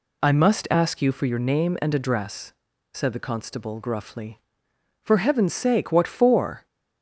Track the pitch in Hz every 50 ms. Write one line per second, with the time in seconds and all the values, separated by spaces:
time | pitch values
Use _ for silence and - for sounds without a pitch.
0 | _ _ _ _ - 147 143 147 156 196 214 - - - - 170 170 160 - -
1 | 143 135 127 - 143 127 120 120 123 127 139 151 165 175 180 - - 151 147 139
2 | 123 135 123 107 101 104 - - - - _ _ _ _ _ _ _ _ _ -
3 | - 131 104 117 - - 117 113 - - - 120 104 113 107 110 104 123 117 107
4 | - - - 117 110 110 104 _ _ _ _ _ _ _ _ _ _ _ _ _
5 | _ - 220 180 185 262 294 254 202 170 - - - 151 247 180 - - 160 170
6 | 170 - - - 247 247 247 180 110 85 - - _ _ _ _ _ _ _ _